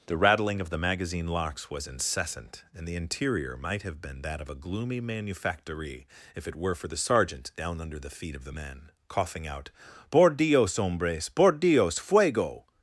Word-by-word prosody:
The 85 - -2
rattling 105 +2 +5
of 95 -4 -6
the 85 - -4
magazine 90 0 -2
locks 85 -2 -4
was - - -7
incessant, 65 0 -4
and 80 - -12
the 85 - -6
interior 85 - -3
might 100 +11 -5
have 85 -6 -10
been 65 -1 -13
that 75 0 -6
of 75 - -13
a 75 - -9
gloomy 110 - -6
manufactory 85 - -7 0.3
if - - -11
it - - -8
were 90 +3 -2
for - - -9
the - - -10
sergeant - - +2
down 85 0 -6
under 80 -2 -10
the 70 +1 -13
feet 80 0 -11
of 70 - -14
the 70 - -13
men, 70 -2 -13 0.2
coughing 80 - -3
out: 70 -2 -10 0.4
"Por 180 - +9
Dios, 150 - +4
hombres! 85 -3 -2
Por 190 +4 +7
Dios! 155 - +4
Fuego!" - - +3
85 Hz, 185 wpm, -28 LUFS, 75-100 Hz, 0.4 s, Por